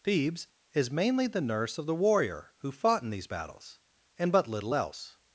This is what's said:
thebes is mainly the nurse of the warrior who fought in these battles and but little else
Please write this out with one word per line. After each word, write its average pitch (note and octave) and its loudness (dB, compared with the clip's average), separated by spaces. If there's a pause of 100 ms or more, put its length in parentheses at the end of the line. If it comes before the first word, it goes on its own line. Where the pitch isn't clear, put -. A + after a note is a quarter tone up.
thebes E3+ 0 (260)
is C3 2
mainly B3 2
the G#3 -2
nurse A2+ -2
of D3+ -6
the D#3+ 0
warrior E3 2
who C#3 -6
fought A3+ 2
in A2+ -6
these G2 -6
battles D#2+ -10 (380)
and F3 0
but F3 4
little A2 -2
else - -4 (160)